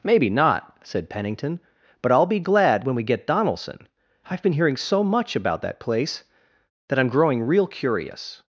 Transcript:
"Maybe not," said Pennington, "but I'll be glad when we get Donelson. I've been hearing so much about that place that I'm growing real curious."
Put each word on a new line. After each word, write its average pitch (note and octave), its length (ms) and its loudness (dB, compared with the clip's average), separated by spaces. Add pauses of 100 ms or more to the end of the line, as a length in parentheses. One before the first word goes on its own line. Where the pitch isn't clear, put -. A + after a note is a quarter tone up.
"Maybe F#3 260 4
not," B2+ 540 0
said - 260 -6
Pennington, G#2+ 500 -6 (420)
"but B2 100 2
I'll C#3 140 6
be G3+ 140 -2
glad E3+ 460 2
when C3 100 -2
we A#2 80 -2
get A#2 240 -2
Donelson. D#3+ 600 -2 (420)
I've F#3 120 -8
been F#3 120 0
hearing D3 240 2
so G3+ 260 0
much G#3+ 320 -2
about F#2 280 -2
that - 180 -8
place A#2+ 440 -4 (640)
that C3 120 0
I'm B2+ 100 2
growing C3+ 320 2
real F3 260 2
curious." - 760 -6 (160)